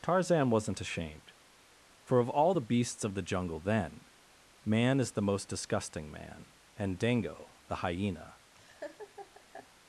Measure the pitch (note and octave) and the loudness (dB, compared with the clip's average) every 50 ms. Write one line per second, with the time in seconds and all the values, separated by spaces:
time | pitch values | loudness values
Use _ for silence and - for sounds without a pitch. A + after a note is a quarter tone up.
0 | - - F3 F#3+ E3+ D#3+ F3 D#3+ C3+ B2+ A2+ A2 G#2 - F#2+ - F#2+ - - G2+ | 2 2 2 2 4 4 4 4 6 6 4 4 2 0 -6 -4 -6 -6 -6 -6
1 | E2+ D#2 D#2 D#2 - - - - - - - - - - - - - - - - | -6 -6 -10 -14 -20 -20 -20 -20 -20 -20 -20 -20 -20 -20 -20 -20 -20 -20 -20 -20
2 | - - C3+ B2 A#2+ B2 - C#3+ D3+ F3 G3 E3 A#2+ G#2+ A#2+ A#2+ A#2+ - - - | -2 4 4 4 4 4 4 4 4 6 4 2 2 2 2 2 2 0 -4 -4
3 | - G#2+ F#2+ G2 F2+ - G2+ F2+ F2+ F2 D#2+ D#2 D#2+ G2 A2 A2+ - D#2 - - | -6 -4 -4 -4 -4 -2 -2 -2 -2 -2 -4 -4 0 0 2 2 0 -2 -6 -14
4 | - - - - - - - - - - - - - G#2+ A2 A2+ A#2+ B2+ C3+ C#3 | -20 -20 -20 -20 -20 -20 -20 -20 -20 -20 -20 -8 -2 0 2 2 4 4 4 2
5 | B2 - - A#2 G2+ G2+ G2+ F#2+ - - G#2 - - - A2 G2+ - - - - | 0 0 0 0 2 2 0 0 -2 -6 -8 -8 -4 -2 -4 -4 -4 -6 -10 -10
6 | D#2 D2+ D#2 E2 D#2+ D#2 - - F2 - - - - - - - G#2 G2 F#2 F2 | -10 -10 -12 -14 -14 -14 -16 -18 -20 -20 -20 -20 -20 -20 -8 -4 -4 -4 -2 0
7 | A2+ A#2 B2 A#2+ F#2 D2+ E2+ - - - - - - - - - - F#2 F2 F2+ | 0 2 2 2 0 -2 -8 -10 -16 -20 -20 -20 -10 -8 -6 -4 -2 -4 -2 -2
8 | G2+ G2+ F2+ D#2 D#2 - - - - - - - - - - - D4+ D4+ - - | -2 -2 -4 -6 -12 -16 -20 -20 -20 -20 -20 -20 -20 -20 -16 -14 -14 -14 -14 -16
9 | G#4+ - - - G4 - - - - - - - - - - - - | -20 -18 -16 -20 -20 -18 -20 -20 -20 -20 -20 -20 -20 -20 -20 -20 -20